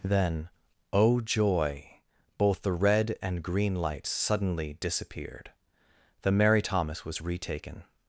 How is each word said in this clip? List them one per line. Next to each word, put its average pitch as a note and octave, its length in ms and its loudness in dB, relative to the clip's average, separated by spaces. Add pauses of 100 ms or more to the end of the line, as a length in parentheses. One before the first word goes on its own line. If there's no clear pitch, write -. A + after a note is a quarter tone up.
Then, F2+ 460 0 (420)
oh A#2 300 4
joy! F2+ 680 0 (520)
both G2+ 240 2
the F#2+ 100 0
red G#2 480 2
and F2+ 220 -4
green F#2+ 320 0
lights D#2 340 -4
suddenly F2+ 640 -2
disappeared. - 760 -8 (720)
The G2 80 2
Mary G#2 320 6
Thomas D#2+ 420 -2
was D#2 160 -8
retaken! D#2+ 640 -8 (240)